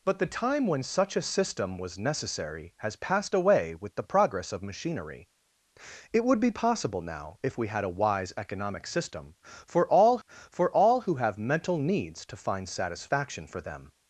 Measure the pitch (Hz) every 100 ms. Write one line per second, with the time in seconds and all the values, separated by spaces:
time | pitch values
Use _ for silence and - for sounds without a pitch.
0 | - 190 180 - 240 294 233 139 131 -
1 | 196 190 - - 190 - 98 90 90 92
2 | 117 156 104 - 78 80 82 _ 107 -
3 | - 190 202 196 180 175 82 82 101 -
4 | 113 - 185 92 - 98 98 95 165 143
5 | 78 69 78 _ _ _ _ _ - -
6 | - 226 240 247 240 - 226 226 127 95
7 | 82 78 76 92 131 - 110 107 98 87
8 | 107 98 92 - 98 98 101 90 - 175
9 | - 80 71 - - - - 170 - 165
10 | 220 247 - - - - 180 160 208 247
11 | 202 139 117 101 113 160 175 175 139 190
12 | 85 80 - - - 98 92 - 92 85
13 | - 139 - - 76 92 87 71 69 _